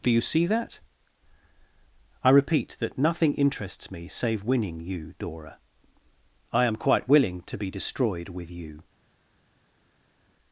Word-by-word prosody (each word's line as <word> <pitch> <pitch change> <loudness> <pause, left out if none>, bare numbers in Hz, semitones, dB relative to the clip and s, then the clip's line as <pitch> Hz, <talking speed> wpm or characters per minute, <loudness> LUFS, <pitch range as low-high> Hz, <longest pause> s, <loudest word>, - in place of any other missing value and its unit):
Do - - +1
you 115 -1 +4
see 160 +7 +3
that?" 225 +4 -2 1.4
"I 130 - +7
repeat 140 +4 +4
that 115 - -4
nothing 160 +1 +2
interests 120 -12 -1
me 85 -2 -9
save 110 +1 -2
winning 105 -9 -1
you, 85 -2 -7
Dora; 80 -3 -9 1.0
I 125 - +4
am 115 -3 +1
quite 110 - +2
willing 130 -11 +4
to - - -7
be 100 -2 -4
destroyed 95 -3 -2
with 90 -2 -9
you." 80 -3 -11
105 Hz, 130 wpm, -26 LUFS, 85-135 Hz, 1.4 s, I